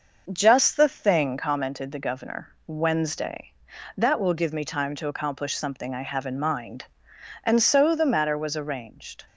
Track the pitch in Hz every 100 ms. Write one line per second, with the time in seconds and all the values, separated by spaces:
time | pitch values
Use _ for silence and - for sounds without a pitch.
0 | _ _ - 190 214 254 - - 302 -
1 | 208 170 139 131 156 147 135 139 135 143
2 | 135 131 - - - _ - 156 160 160
3 | 160 - - 50 - _ - - - -
4 | 233 294 185 160 165 156 147 156 139 147
5 | 151 143 151 139 143 - 143 139 131 127
6 | 135 139 131 131 151 135 113 123 - _
7 | _ - - - - 233 - 277 302 311
8 | 311 170 151 151 151 151 147 135 113 -
9 | - - -